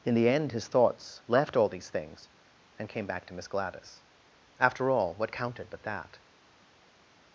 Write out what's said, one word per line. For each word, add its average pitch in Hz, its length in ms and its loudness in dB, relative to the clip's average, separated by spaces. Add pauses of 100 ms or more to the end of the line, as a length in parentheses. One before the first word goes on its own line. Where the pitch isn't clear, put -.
In 123 120 2
the 117 140 6
end 147 220 0
his 110 160 -6
thoughts - 600 2
left 135 300 4
all 107 100 6
these 90 220 -8
things, 80 400 -10 (480)
and 107 100 -8
came 107 180 -6
back 92 200 -8
to - 80 -16
Miss 90 140 -12
Gladys. - 560 -8 (540)
After 127 320 2
all, 98 240 2
what 107 180 -4
counted 120 360 -8
but - 140 -16
that? 101 380 -8 (1160)